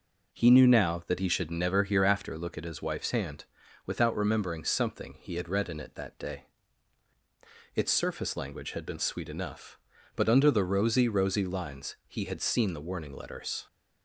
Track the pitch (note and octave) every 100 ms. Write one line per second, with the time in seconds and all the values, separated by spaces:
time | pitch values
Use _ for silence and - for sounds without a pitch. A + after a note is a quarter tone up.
0 | _ _ _ - A#2+ B2+ B2+ A#2 F2 E2+
1 | - F#2 F#2+ - E2 E2+ F2+ G2 G2+ G2
2 | F#2+ G2+ - D#2 E2+ - E2 D#2+ D#2 D#2
3 | - A#2 E2+ D2+ - _ - - - -
4 | A#2+ G#2+ G#2 A2 F#2 E2 D#2 - A#2 -
5 | G#2+ D2+ - E2+ F2 G2+ G2+ D#2 - -
6 | C#2+ _ D2 C#2+ _ _ _ _ _ _
7 | _ _ _ _ - - - - - -
8 | F3+ - G2 - C#2+ D2 C#2+ E2+ D#2+ D#2+
9 | - - D2+ D#2 F2 - - - _ _
10 | _ - A2 B2+ D3 A2+ F#2 G2 A2+ A#2
11 | A#2+ G2+ F#2+ G#2 F#2 F#2 D#2+ C#2 - -
12 | _ - F#2 F#2 - - G#2 D#2 D#2+ F#2
13 | D2+ C#2 - C2 - - - _ _ _